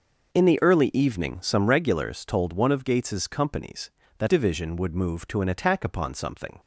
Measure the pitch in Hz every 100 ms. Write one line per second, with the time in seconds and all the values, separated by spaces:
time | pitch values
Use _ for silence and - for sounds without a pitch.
0 | _ _ _ 175 180 156 170 175 131 127
1 | 139 101 73 90 - 107 101 139 156 82
2 | 57 - - 104 87 85 127 139 131 123
3 | - 101 - - 147 80 - - - _
4 | _ _ 110 180 107 82 80 85 92 85
5 | 92 82 - 107 92 90 185 190 - 92
6 | 71 65 - - - -